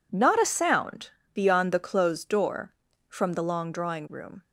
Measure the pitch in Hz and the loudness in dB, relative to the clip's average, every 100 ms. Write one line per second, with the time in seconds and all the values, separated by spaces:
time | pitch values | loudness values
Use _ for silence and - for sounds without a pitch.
0 | _ 185 262 440 440 - 339 190 - - | _ 2 4 4 2 2 2 2 -2 -14
1 | - _ _ - 196 180 180 180 - 196 | -20 _ _ 0 4 4 2 -2 0 2
2 | 175 165 - 208 180 - - _ _ _ | 2 0 0 0 0 -2 -10 _ _ _
3 | _ - 185 175 170 170 165 165 175 160 | _ -4 -2 0 -2 -2 -4 -6 -6 -6
4 | 147 151 92 196 _ | -10 -12 -14 -16 _